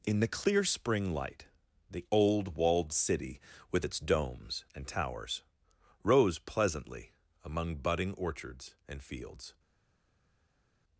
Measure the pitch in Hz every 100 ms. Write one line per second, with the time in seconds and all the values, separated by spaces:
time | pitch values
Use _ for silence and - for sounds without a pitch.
0 | - 104 113 - 196 202 190 - - 107
1 | 95 76 67 - - _ _ _ _ 87
2 | - 107 104 107 98 80 82 85 80 -
3 | - 85 65 65 - - - 90 87 -
4 | - 80 67 62 53 - _ 76 67 95
5 | 67 57 55 - _ _ _ _ _ _
6 | 95 135 104 78 - - 101 78 55 60
7 | 55 _ _ _ 78 80 82 78 76 85
8 | 95 - 87 76 67 64 - _ - 69
9 | - 65 60 - - _ _ _ _ _
10 | _ _ _ _ _ _ _ _ _